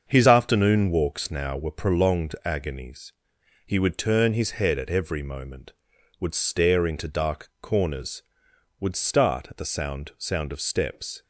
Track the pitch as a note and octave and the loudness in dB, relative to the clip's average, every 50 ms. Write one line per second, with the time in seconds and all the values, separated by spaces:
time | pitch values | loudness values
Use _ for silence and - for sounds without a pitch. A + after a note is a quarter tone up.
0 | _ _ C#3 C3+ A#2 C3 A#2+ A#2+ - - A#2+ G#2 G2+ G#2 G#2+ G#2+ G2+ F#2 E2+ E2 | _ _ 4 6 8 8 8 8 6 2 2 4 6 4 4 4 2 2 2 2
1 | D2+ C#2+ - - - - - C#2+ C#2+ C#2 C2+ C#2 D2+ D#2 - - - G2+ F2+ E2+ | 0 0 -2 -8 -10 -8 -6 -6 -4 -4 -6 -4 -6 -8 -8 -2 0 0 2 4
2 | F#2 F#2 F2+ F2 D#2+ D#2 - - _ F2 D#2+ D2 C#2 D2+ C2+ C2 B1+ B1 - - | 4 4 2 0 -2 -4 -8 -6 _ -4 -4 -4 -6 -8 -10 -10 -12 -14 -16 -18
3 | - - _ _ _ _ _ _ _ _ _ _ _ - G2+ F#2+ F#2 F#2 E2 - | -20 -20 _ _ _ _ _ _ _ _ _ _ _ -4 0 2 2 2 0 0
4 | - A2 A2 A2 A#2 A2+ G#2+ A#2 A2+ - - - G#2+ F2 D2 C2+ B1+ - E2+ F#2+ | -2 0 2 4 4 2 2 0 -2 -4 -2 0 0 0 2 0 -2 -2 -2 -2
5 | F2 - E2 D2 C#2+ C#2 C#2 C2+ C2+ C2+ C2 C2 C2 - _ _ _ _ _ _ | -2 -2 -6 -6 -4 -6 -8 -10 -10 -12 -14 -16 -18 -20 _ _ _ _ _ _
6 | _ _ _ _ F2+ E2+ - - - - - - E2+ F2 F2+ F2+ F2 E2 D#2+ - | _ _ _ _ -6 -6 -4 -4 -6 -4 0 2 4 4 4 4 2 0 -2 -4
7 | - D#2 - D#2+ D#2 D#2 D2 - - _ _ _ - - A2 G#2 F#2 E2 C#2+ C2+ | -8 -6 -4 -2 -2 -2 -4 -6 -12 _ _ _ -6 -2 0 0 2 0 -2 -6
8 | B1+ - - - _ _ _ _ _ _ _ _ _ _ _ _ G2 G2 F#2+ - | -8 -10 -12 -14 _ _ _ _ _ _ _ _ _ _ _ _ -4 -4 -4 -4
9 | - - - C#3+ C3 F#2+ C2 C2 - - - - - - - - D2+ C#2+ C#2 C#2 | -6 0 2 2 2 2 0 -4 -8 -14 -12 -10 -10 -8 -6 -6 -4 -4 -6 -8
10 | D2 - _ _ - - F#2 D#2+ D#2 C#2 C#2 C2+ - - - F#2 D#2 C2 - _ | -10 -12 _ _ -6 -4 -4 -4 -4 -6 -8 -8 -8 -4 -2 -2 -2 -2 -6 _
11 | - - - - _ | -14 -14 -14 -14 _